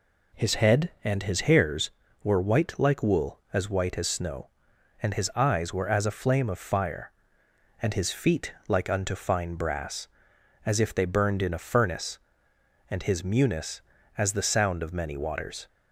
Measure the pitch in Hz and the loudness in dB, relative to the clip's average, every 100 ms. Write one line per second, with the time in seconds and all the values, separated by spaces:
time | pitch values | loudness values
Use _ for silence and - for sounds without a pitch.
0 | _ _ _ - 113 - 107 127 170 - | _ _ _ -4 -2 4 6 6 2 -4
1 | - 98 - 92 - 160 78 76 - _ | -4 -2 -2 -2 6 6 4 -2 -6 _
2 | _ _ 104 95 98 120 - - 139 143 | _ _ 0 2 4 2 0 0 0 2
3 | 107 90 69 - _ 101 101 95 90 - | 2 2 0 -8 _ -4 0 -2 0 -2
4 | 85 - 90 67 - _ _ _ _ _ | -4 -4 -6 -6 -12 _ _ _ _ _
5 | 107 101 92 120 139 95 85 92 95 104 | -4 -2 -4 0 0 0 -2 -4 0 0
6 | 104 - 131 135 120 90 - 98 90 - | 0 -2 0 0 0 -4 -2 0 0 -6
7 | - _ _ _ _ _ _ _ 110 98 | -12 _ _ _ _ _ _ _ -2 -2
8 | 87 - 165 175 - - - 95 - 95 | -4 0 0 0 -4 -14 -2 -2 0 -2
9 | 92 98 - 90 85 82 82 73 - - | -2 -6 0 0 0 -4 -4 -4 -6 -12
10 | - _ _ _ _ _ - 104 107 - | -14 _ _ _ _ _ -2 0 2 0
11 | 90 98 101 98 92 82 - 120 104 82 | 0 2 2 2 -2 -4 2 2 2 -2
12 | - - _ _ _ _ _ _ _ 95 | -8 -12 _ _ _ _ _ _ _ -4
13 | - 90 92 113 139 80 - - _ _ | -2 -2 0 2 2 0 -6 -12 _ _
14 | _ - 101 104 - 110 104 87 80 90 | _ -2 0 0 0 2 2 0 -4 -4
15 | 80 71 76 76 - - - _ _ | -4 -4 -4 -4 -8 -12 -18 _ _